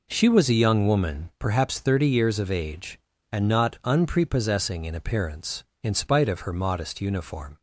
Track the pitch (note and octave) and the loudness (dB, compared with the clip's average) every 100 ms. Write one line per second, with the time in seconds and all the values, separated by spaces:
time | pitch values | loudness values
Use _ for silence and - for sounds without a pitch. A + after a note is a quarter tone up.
0 | _ - A#3 A3+ C3 A2+ A2+ A2 G2+ G#2 | _ 2 4 6 4 4 4 4 4 2
1 | E2+ D2 E2 _ - A2+ C3+ - - C3+ | 0 -4 -10 _ -2 0 0 -2 0 2
2 | D3 B2 A2+ G#2 F#2+ F#2 D#2 D2+ - - | 2 2 2 0 -2 -2 -4 -8 -14 -20
3 | _ _ _ G#2+ G#2 A2+ A#2 - B2 D3+ | _ _ _ -2 2 2 0 -2 -2 0
4 | E3+ F3 E3+ C3+ A2 G2+ - F2 D#2+ D#2+ | 2 0 0 0 0 0 -2 -6 -6 -6
5 | - A2+ E2 D#2 - - _ _ A2 G2 | -2 -2 -2 -6 -10 -12 _ _ -4 -4
6 | - C#3+ B2+ F2+ - F2 F#2+ F2+ D#2+ - | 0 2 2 -2 -4 -2 -2 -2 -6 -6
7 | G2 F#2+ - D#2+ D2 D2 | -4 -4 -6 -12 -12 -14